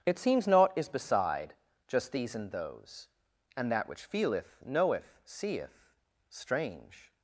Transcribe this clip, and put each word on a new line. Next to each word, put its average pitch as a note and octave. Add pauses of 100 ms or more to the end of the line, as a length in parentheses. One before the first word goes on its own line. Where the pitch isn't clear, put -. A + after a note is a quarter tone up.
It F3+
seems B3+
naught F#3+
is D#3+
beside E2 (340)
just -
these B2
and G#2
those C#2+ (480)
And B2
that A2
which -
feeleth, C#3
knoweth, C#3
seeth; - (400)
strange! A#2 (120)